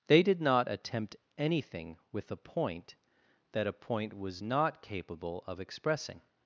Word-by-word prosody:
They 155 +4 +11
did 195 -3 +4
not 130 -4 +6
attempt 110 -4 -4 0.2
anything 130 - -1 0.2
with - - -6
a - - -4
point 85 +1 -4 0.6
that 105 -1 +1
a 100 - 0
point 110 -3 -4
was 95 -1 -7
not 150 +8 +2
capable 85 -3 -7
of 95 0 -7
expressing. 155 +10 -2
110 Hz, 150 wpm, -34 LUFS, 95-150 Hz, 0.6 s, They